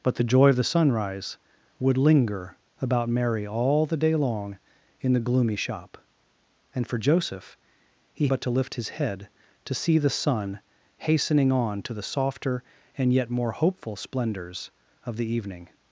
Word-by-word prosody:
But 125 - +1
the 120 - +1
joy 130 +4 +7
of 135 - +5
the 125 - +2
sunrise 115 - +1 0.4
would 130 0 +2
linger 120 - +3 0.3
about 120 -2 0
Mary 120 -3 0
all 125 +9 +2
the 160 +1 -2
day 160 +1 +3
long 110 -9 -2 0.4
in 130 -1 +2
the 125 - +4
gloomy 120 -2 +1
shop; - - -6 0.8
and 125 -2 -3
for 120 - -3
Joseph, 140 - 0 0.6
he 145 - +1
but 135 -1 0
to 125 - -2
lift 130 +1 -1
his 120 -4 -5
head 100 - -4 0.4
to - - -4
see 160 -1 +3
the 145 -2 +2
sun 105 -8 -1 0.4
hastening 150 -3 +3
on 110 -6 0
to 120 - -7
the 105 - -8
softer 135 +1 -2 0.3
and 125 -2 +2
yet 130 -2 +1
more 120 -1 -1
hopeful 160 - -1
splendors 100 -8 -5 0.4
of 120 - -6
the 120 0 -2
evening. 100 -7 -5
125 Hz, 165 wpm, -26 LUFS, 110-135 Hz, 0.8 s, joy